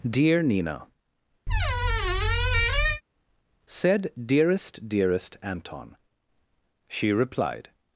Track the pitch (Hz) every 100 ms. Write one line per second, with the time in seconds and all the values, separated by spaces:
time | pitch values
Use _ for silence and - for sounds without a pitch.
0 | 123 120 156 170 156 98 85 69 - _
1 | _ _ _ _ - 880 640 494 494 440
2 | - - 415 440 508 480 466 554 605 605
3 | _ _ _ _ _ _ _ - 180 208
4 | 190 - 117 143 160 190 - - 110 104
5 | 92 90 - - 98 90 - 73 57 -
6 | _ _ _ _ _ _ _ _ _ -
7 | 107 104 127 - 82 57 - _ _